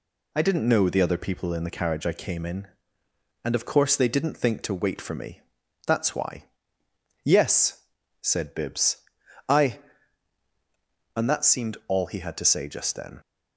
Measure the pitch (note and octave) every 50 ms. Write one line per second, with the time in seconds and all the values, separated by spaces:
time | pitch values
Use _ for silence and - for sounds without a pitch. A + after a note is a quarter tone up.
0 | _ _ _ _ _ _ _ D3+ E3 F#3+ F#3 D#3 A2 A#2+ A#2+ G#2+ F#2+ F2+ E2 F#2+
1 | F#2 E2 F2 E2+ - - F#2 - - F2 E2+ E2 E2 F2 - - F#2 E2+ D#2+ D#2
2 | - F2 D#2+ - - - F2 E2+ E2 E2+ F2 F#2+ G2 - _ _ _ _ _ _
3 | _ _ _ _ _ _ _ _ - A#2 A#2 A#2 - - - D3 C#3 C3+ - -
4 | B2+ A#2 A2+ C#3+ D#3 D#3 - - - A#2+ A2 - - - G2+ F2+ G2 G2 - -
5 | - - E2+ C2+ A1 A1 - - _ _ _ _ _ _ _ _ - - - -
6 | - - - - - - - - - _ _ _ _ _ _ _ _ _ _ _
7 | _ _ _ _ _ C#3 E3 G#3 D#3 - - - - - - - _ _ _ _
8 | _ _ _ _ - - - F2 D#2+ D2 - D#2 D2+ C#2+ - - - - - _
9 | _ _ _ _ _ - - - _ - C#3 D3+ D3 C3 G#2+ - - _ _ _
10 | _ _ _ _ _ _ _ _ _ _ _ _ _ _ _ _ _ _ _ _
11 | _ _ _ A#2 A2+ B2 D3+ - - - - C3+ A#2 A2 A2 - _ - F#2+ F#2+
12 | F#2 F#2 - F#2+ E2 E2+ D#2+ - F2 - - D2+ C#2 D2 - - - - - -
13 | G1+ G1+ - - _ _ _ _ _ _ _